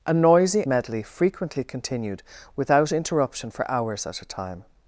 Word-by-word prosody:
A 165 - +2
noisy 175 +5 +6
medley 120 -4 -1
frequently 175 - -2
continued 120 -7 -7 0.3
without 145 +2 +3
interruption 155 -7 -1
for - - -5
hours 115 -5 -2
at - - -8
a - - -18
time. 95 -1 -10
135 Hz, 150 wpm, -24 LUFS, 115-165 Hz, 0.3 s, noisy